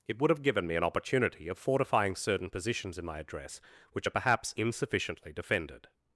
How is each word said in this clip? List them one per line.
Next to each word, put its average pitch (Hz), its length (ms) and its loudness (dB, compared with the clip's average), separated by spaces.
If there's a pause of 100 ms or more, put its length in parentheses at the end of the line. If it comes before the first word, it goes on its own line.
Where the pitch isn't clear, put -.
It 107 120 -6
would 151 100 4
have 156 120 2
given 104 260 2
me 82 80 0
an 85 80 4
opportunity 90 640 0
of 90 100 -4
fortifying 120 580 2
certain 92 340 0
positions 95 480 -4
in 87 80 -8
my 80 140 -6
address 73 420 -10 (300)
which - 160 -4
are 101 60 2
perhaps - 460 2
insufficiently 117 760 -2
defended. 76 560 -2 (280)